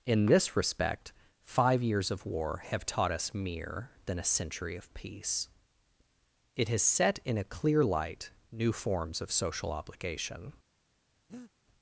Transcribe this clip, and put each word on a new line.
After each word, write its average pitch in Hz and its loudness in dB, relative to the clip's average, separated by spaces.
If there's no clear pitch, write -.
In 107 6
this 160 6
respect - -2
five 127 4
years 104 2
of 98 -4
war 80 -2
have - -2
taught 90 2
us - -4
mere 90 -4
than 92 -2
a 87 -4
century 87 -2
of - -14
peace. - -6
It 117 0
has 113 2
set - 2
in 120 0
a 98 0
clear 151 2
light 80 -2
new 113 0
forms 85 -2
of 80 -6
social 85 -2
obligation. 85 -6